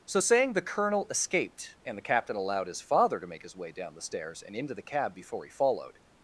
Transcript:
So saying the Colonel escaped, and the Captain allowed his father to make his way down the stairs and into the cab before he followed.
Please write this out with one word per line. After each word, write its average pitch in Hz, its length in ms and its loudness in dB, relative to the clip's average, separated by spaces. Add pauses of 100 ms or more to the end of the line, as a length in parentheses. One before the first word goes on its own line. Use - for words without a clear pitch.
So - 140 2
saying 240 360 6
the - 80 2
Colonel 208 480 0
escaped, - 720 -2
and 113 140 -6
the 101 40 -10
Captain 120 340 2
allowed 98 320 0
his 85 140 -8
father 160 380 4
to 90 60 -8
make 82 160 -12
his 87 140 -16
way 85 160 -8
down 82 220 -8
the 82 80 -14
stairs 82 400 -8
and 101 140 -12
into 131 180 -6
the 98 80 -10
cab 123 320 -2
before 90 300 -10
he 71 60 -16
followed. 104 500 0 (240)